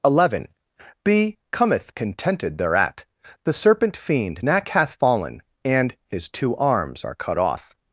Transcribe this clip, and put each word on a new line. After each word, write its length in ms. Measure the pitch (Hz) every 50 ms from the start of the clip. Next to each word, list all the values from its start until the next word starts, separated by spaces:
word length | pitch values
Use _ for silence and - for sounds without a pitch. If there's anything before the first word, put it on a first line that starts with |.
| -
Eleven, 440 | 143 139 156 180 160 110 80 - - _ _ _ _ _ _ - - _ _ _
be 320 | 202 208 214 214 214 208 _ _ _
"cometh 420 | - - 240 226 143 98 - - _
contented 640 | - 120 104 95 - - 175 196 - - 85 76
thereat. 480 | 76 90 82 85 95 92 - - - - _ _ _ _ - - _ _
The 100 | 170 151
serpent 420 | - - 214 220 214 233 214 -
fiend 460 | - - - 156 131 107 92 80 -
Nak 280 | 117 135 170 196 196 -
hath 260 | - 185 156 - -
fallen 480 | _ - 127 123 107 85 67 58 - _ _ _ _ _
and 320 | 135 131 131 127 123 - _ _
"his 220 | _ - 90 85 -
two 260 | - - 139 123 117
arms 480 | - 143 143 127 101 82 69 60 -
are 120 | - - 65
cut 220 | - - - 85
off. 380 | 82 92 85 64 - - - _ _ _ _